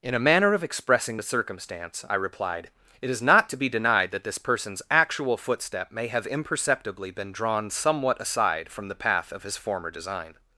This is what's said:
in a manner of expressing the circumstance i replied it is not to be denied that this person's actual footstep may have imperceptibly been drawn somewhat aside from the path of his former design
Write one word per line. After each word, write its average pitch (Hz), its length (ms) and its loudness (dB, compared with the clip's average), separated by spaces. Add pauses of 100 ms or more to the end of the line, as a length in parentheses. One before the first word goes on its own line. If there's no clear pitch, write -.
in 127 100 -2
a 120 60 2
manner 175 340 6
of 196 100 0
expressing 120 560 2
the - 60 -6
circumstance 90 840 -6
i 101 60 0
replied 92 560 -4 (300)
it 131 80 -4
is 120 120 -4
not 165 280 6
to 139 80 -6
be 131 120 -2
denied 110 420 4
that 101 120 -6
this 107 160 -6
person's 107 500 -4
actual 147 480 2
footstep - 540 -4
may 113 160 -6
have 113 180 -4
imperceptibly 131 840 -2
been 98 200 -8
drawn 107 380 0
somewhat 139 500 2
aside 92 520 0
from 101 160 -10
the 98 80 -6
path 95 360 0
of - 120 -12
his 98 140 -6
former 87 340 -4
design 82 480 -8 (180)